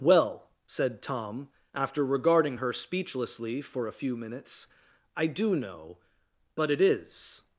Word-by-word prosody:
"Well," - - +5 0.2
said 120 -5 0
Tom, 125 0 -4 0.3
after 140 +1 0
regarding 145 +1 +4
her 125 0 -2
speechlessly 130 -8 -2
for 130 -4 -5
a 105 - -5
few 130 -3 -4
minutes," 115 +3 -4 0.5
I 160 - +2
do 200 +6 +1
know 90 - -6 0.6
but 155 -1 +2
it 145 - +2
is. 195 - +2
130 Hz, 135 wpm, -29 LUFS, 115-150 Hz, 0.6 s, Well